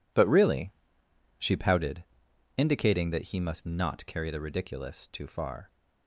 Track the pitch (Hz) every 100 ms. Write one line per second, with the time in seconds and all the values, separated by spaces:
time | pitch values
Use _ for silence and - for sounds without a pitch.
0 | _ - 95 160 185 67 87 _ _ _
1 | _ _ _ _ - 92 - 90 76 82
2 | - _ _ _ _ - 151 143 110 87
3 | 85 82 - 92 85 82 82 85 85 -
4 | - 85 80 76 76 87 - 67 65 -
5 | - - 73 - 71 65 - _ _ _